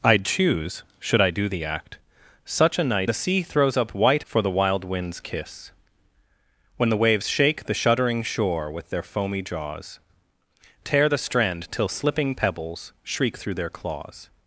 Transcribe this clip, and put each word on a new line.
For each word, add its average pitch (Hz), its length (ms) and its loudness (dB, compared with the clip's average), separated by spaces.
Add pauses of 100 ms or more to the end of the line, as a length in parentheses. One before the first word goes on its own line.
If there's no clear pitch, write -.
I'd 107 220 6
choose, 98 580 -2 (160)
should - 220 2
I 95 80 6
do 101 180 -2
the 92 160 -4
act, 78 360 -8 (440)
such - 360 2
a 170 40 0
night 107 280 2
the 113 60 0
sea 185 300 -2
throws 139 340 2
up 117 160 0
white 123 320 4
for - 160 2
the 98 100 2
wild 95 320 2
wind's 90 380 -6
kiss; - 500 -10 (1040)
When 117 120 4
the 113 80 4
waves 110 320 4
shake - 380 0
the 110 80 -2
shuddering 117 480 2
shore 85 460 -2
with 82 200 -8
their - 140 -2
foamy 98 400 -4
jaws; 78 580 -8 (800)
Tear 147 260 4
the 147 80 2
strand, 95 540 -2
till 107 160 0
slipping 139 480 -2
pebbles 82 560 -4 (140)
shriek - 320 -2
through 101 180 -6
their 85 160 -4
claws. - 580 -10 (180)